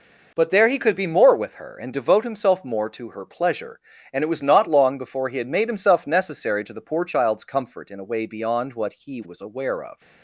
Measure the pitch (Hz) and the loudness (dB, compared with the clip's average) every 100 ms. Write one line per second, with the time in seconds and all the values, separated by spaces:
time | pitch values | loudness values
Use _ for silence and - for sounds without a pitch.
0 | _ _ _ - 160 190 226 269 233 190 | _ _ _ -2 2 4 4 2 0 0
1 | 185 165 254 139 101 - 67 53 123 131 | 0 6 6 6 -2 -8 -16 -12 -8 -6
2 | 127 202 233 214 202 180 131 110 110 - | 4 4 2 -2 0 0 -2 -4 -4 -8
3 | 117 101 92 - 175 147 - - _ - | -12 -12 -14 -2 -2 -2 -10 -18 _ -20
4 | - 131 156 156 139 170 208 147 131 139 | -8 -4 -2 -2 4 4 6 4 4 0
5 | 123 135 131 127 120 170 226 214 202 175 | -8 -6 -4 -4 -2 -2 -2 0 4 4
6 | - 170 185 143 117 104 104 107 _ 160 | 4 0 0 -6 -2 -2 -4 -12 _ -4
7 | 175 147 117 110 - 139 123 - - 98 | -2 0 0 0 -4 -6 -6 -14 -16 -14
8 | 98 113 110 110 110 120 131 117 104 _ | -6 -4 -4 -6 -2 -2 -4 -6 -6 _
9 | - 127 92 90 104 117 135 92 62 50 | -14 -12 -12 -14 -14 -8 -6 -6 -8 -18
10 | _ _ | _ _